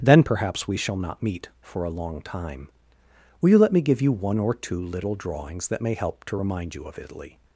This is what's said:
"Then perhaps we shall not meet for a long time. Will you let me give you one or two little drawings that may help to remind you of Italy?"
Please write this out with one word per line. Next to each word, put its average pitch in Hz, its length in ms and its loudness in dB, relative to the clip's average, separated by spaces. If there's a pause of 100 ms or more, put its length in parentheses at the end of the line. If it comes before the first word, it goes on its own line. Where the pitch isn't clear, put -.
"Then 143 200 10
perhaps 101 440 -2
we 98 100 -2
shall 98 200 -4
not 90 240 -6
meet 101 280 -6 (120)
for - 220 -6
a 85 80 -4
long 82 320 -8
time. 73 460 -10 (720)
Will 175 80 6
you 214 80 8
let 208 160 6
me 175 80 4
give 139 180 2
you 139 140 2
one 101 260 0
or 110 140 0
two 90 260 -6
little 90 360 -4
drawings 80 520 -8
that 113 140 -4
may 113 120 -2
help - 320 -6
to 104 120 -6
remind 92 400 -4
you - 80 -12
of - 160 -14
Italy?" - 400 -16 (160)